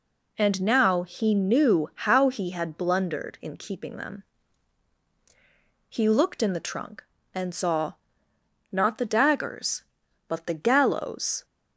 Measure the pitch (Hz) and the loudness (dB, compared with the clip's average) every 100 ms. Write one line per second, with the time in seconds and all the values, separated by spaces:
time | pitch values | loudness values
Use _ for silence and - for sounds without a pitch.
0 | _ _ _ - 208 190 190 262 208 180 | _ _ _ 0 0 2 2 4 4 2
1 | 180 - 220 202 190 254 294 175 151 - | -4 -2 2 2 4 4 4 4 0 -6
2 | 208 247 269 254 180 180 165 156 175 185 | 2 4 4 0 -6 -4 -6 -4 0 0
3 | 185 151 - - 165 139 - 196 98 - | 0 -4 -8 -10 -12 -12 -10 -8 -8 -10
4 | - 202 _ _ _ _ _ _ _ _ | -12 -12 _ _ _ _ _ _ _ _
5 | _ _ _ _ _ _ _ _ _ - | _ _ _ _ _ _ _ _ _ 0
6 | 214 220 330 - 208 175 - - - 208 | 2 4 2 0 -2 -2 -6 -10 -10 -16
7 | _ _ _ 185 185 - 175 160 156 - | _ _ _ -6 -4 -2 0 0 -2 -8
8 | _ _ _ _ _ _ _ 190 208 220 | _ _ _ _ _ _ _ 0 0 -2
9 | 226 214 285 285 139 - - - _ _ | -2 2 2 2 -4 -6 -6 -6 _ _
10 | _ _ _ 165 - 160 226 277 262 - | _ _ _ -6 -4 0 4 4 4 0
11 | - - - - _ _ _ | -6 -6 -6 -6 _ _ _